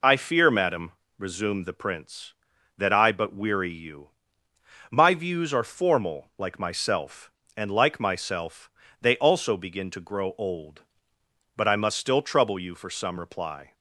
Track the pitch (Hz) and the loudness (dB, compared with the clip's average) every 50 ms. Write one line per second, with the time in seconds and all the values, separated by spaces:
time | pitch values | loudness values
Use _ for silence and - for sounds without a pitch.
0 | - 131 135 131 - - 170 165 170 156 120 101 92 90 90 85 85 85 _ _ | 6 6 4 4 2 0 2 6 6 6 6 4 2 0 -2 -4 -8 -10 _ _
1 | _ _ _ _ 98 95 87 104 107 104 101 98 87 87 - _ - 101 92 80 | _ _ _ _ -8 -8 -6 -4 -2 -2 -2 -4 -6 -8 -10 _ -6 -6 -6 -6
2 | - - - - - - _ _ _ _ _ _ _ _ _ - 98 98 101 104 | -10 -16 -16 -16 -16 -18 _ _ _ _ _ _ _ _ _ -2 2 4 6 6
3 | 110 113 104 95 107 95 101 98 107 110 104 95 92 87 85 80 82 78 76 71 | 6 4 4 2 -4 -4 -4 -6 -4 -2 0 -2 -2 -4 -6 -10 -14 -16 -16 -18
4 | 73 _ _ _ _ _ _ _ _ _ _ _ _ _ - - - - - 131 | -20 _ _ _ _ _ _ _ _ _ _ _ _ _ -20 -20 -16 -4 2 4
5 | 160 175 185 160 170 175 175 170 170 147 143 123 113 - - - 180 180 160 127 | 6 6 4 2 -4 -4 -4 -2 -2 0 0 -2 -2 -2 -4 -2 2 4 4 4
6 | 98 87 78 71 - _ _ - 98 92 - - 95 87 87 - - - 104 85 | 2 -2 -6 -8 -14 _ _ -6 -6 -6 -4 -4 -6 -4 -4 -4 -2 0 0 -2
7 | 73 69 - - - - _ _ _ _ _ - 107 101 98 110 127 151 - - | -2 -6 -14 -20 -20 -20 _ _ _ _ _ -8 -6 -2 2 4 4 2 2 -2
8 | 113 98 92 87 - - 98 87 85 80 - - - _ _ _ _ - _ _ | -2 -2 -2 -4 -6 -6 -6 -6 -6 -8 -12 -16 -20 _ _ _ _ -20 _ _
9 | - 120 123 - 139 151 180 - - 123 107 90 90 92 85 95 95 92 - 95 | 0 0 2 4 4 4 4 4 0 -2 -2 -2 -4 -8 -8 -6 -8 -6 -10 -12
10 | 85 - 104 101 98 95 - - 107 95 90 82 78 76 73 - _ _ _ _ | -10 -8 -6 -4 -4 -4 -4 -4 -4 -4 -4 -6 -10 -16 -20 -20 _ _ _ _
11 | _ _ _ _ _ _ _ _ _ _ _ - 107 104 104 104 107 107 - - | _ _ _ _ _ _ _ _ _ _ _ 0 2 2 2 4 2 0 -2 -2
12 | - 131 131 143 - - - 147 123 104 98 92 90 90 87 - - 90 - - | 0 2 0 0 0 2 2 2 4 4 0 -6 -6 -10 -12 -12 -12 -12 -8 -6
13 | - 92 90 90 85 _ - - 85 78 76 71 69 _ _ _ | -6 -6 -6 -6 -10 _ -8 -8 -6 -6 -8 -10 -14 _ _ _